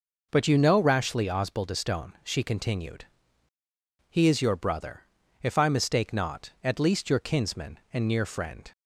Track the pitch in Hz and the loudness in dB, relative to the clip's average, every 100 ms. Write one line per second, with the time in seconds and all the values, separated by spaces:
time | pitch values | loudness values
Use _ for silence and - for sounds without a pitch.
0 | _ _ _ 147 143 143 147 202 151 131 | _ _ _ 0 4 4 6 6 4 2
1 | - 120 98 92 98 - 95 92 - 87 | 0 -2 0 0 -2 -4 -4 -4 -4 -4
2 | - - - - - 104 - 98 82 - | -6 -16 -6 -4 -2 -4 -2 -4 -6 -14
3 | - _ _ _ _ _ _ _ _ _ | -20 _ _ _ _ _ _ _ _ _
4 | _ 170 165 143 123 92 - 80 65 - | _ 4 4 4 2 0 -2 -4 -8 -14
5 | _ _ _ _ 131 - 151 131 - 127 | _ _ _ _ -2 2 2 2 0 -2
6 | 110 107 85 71 - _ 131 123 156 190 | 0 -2 -4 -6 -16 _ -6 0 0 0
7 | - 135 - 151 101 - 76 73 _ 123 | 0 -2 0 -2 -2 -6 -12 -14 _ -2
8 | 113 113 107 - 82 58 - _ | 0 0 -2 -6 -8 -10 -20 _